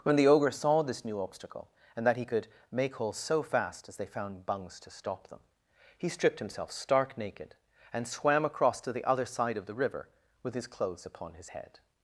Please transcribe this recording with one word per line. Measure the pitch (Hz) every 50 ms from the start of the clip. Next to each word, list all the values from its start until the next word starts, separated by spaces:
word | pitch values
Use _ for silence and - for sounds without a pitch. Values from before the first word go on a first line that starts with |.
| _
When | - 147
the | 143 139
ogre | 139 147 156 143 135
saw | - - - 147 151 160
this | 156 135 117 - -
new | 113 107 101
obstacle, | 92 95 - - - - - - - _ _ _ - - _
and | 117 117
that | 120 117
he | 123
could | 117 - 120 110 98 - - - _ _
make | - 123 135 135 -
holes | - 117 107 98
so | - - - 160 156
fast | 139 - - 123 104 90 87 - - -
as | -
they | - 101
found | - - 117 101 101 98 90 92
bungs | - 98 98 92 87 - -
to | - -
stop | - - - 104 95 - _
them, | - - - _ _ _ _ _ _ _ _ - - _
he | _ - 175
stripped | - - - - - -
himself | 117 101 - - 82 -
stark | - - - - 139 135 131 131 -
naked | 120 107 98 - - - - - _ _ _ _ _ - -
and | - 117 120
swam | - - - - 147 143 151 151
across | 147 - - 147 127 117 -
to | - 131 110
the | 117 -
other | - 131 127 123
side | - - - 120 117 113
of | 104 92
the | 104 104
river | 120 139 110 - 69 - _ _ _ _ _ _ _ -
with | 123 117
his | 123 117
clothes | - - - 110 95 90 - -
upon | - - - 90 82 82
his | 80 -
head. | - - 69 - - - - _ _ _ _